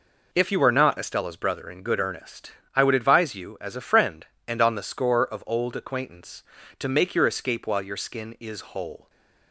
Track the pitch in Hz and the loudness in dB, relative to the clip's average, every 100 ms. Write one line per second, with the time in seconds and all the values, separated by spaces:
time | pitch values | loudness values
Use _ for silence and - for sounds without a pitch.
0 | _ _ _ 170 185 190 135 120 147 - | _ _ _ -2 0 4 4 6 4 2
1 | - 110 90 82 98 87 85 90 101 104 | -4 -4 -4 -2 -2 -2 -8 -10 -2 0
2 | 95 87 - - - - _ - 135 131 | 0 -4 -14 -20 -20 -20 _ 2 4 4
3 | 117 151 170 98 90 110 101 98 - 220 | 4 4 4 -6 -10 -10 -10 -10 2 2
4 | 127 78 - _ - 117 117 110 - - | 2 -6 -20 _ -8 2 2 2 -8 -2
5 | 127 120 127 107 - 117 123 123 - 131 | 2 2 2 -4 -2 -2 -2 -6 -6 -8
6 | 131 87 - - _ - - - 131 131 | -8 -14 -18 -18 _ -20 -20 -6 0 2
7 | - 165 127 - - 117 - 101 98 101 | 2 2 2 2 -4 -4 -2 -2 -2 -8
8 | - 117 110 117 113 107 - 98 85 76 | -8 -8 -10 -10 -10 -10 -10 -8 -8 -10
9 | _ _ _ _ _ | _ _ _ _ _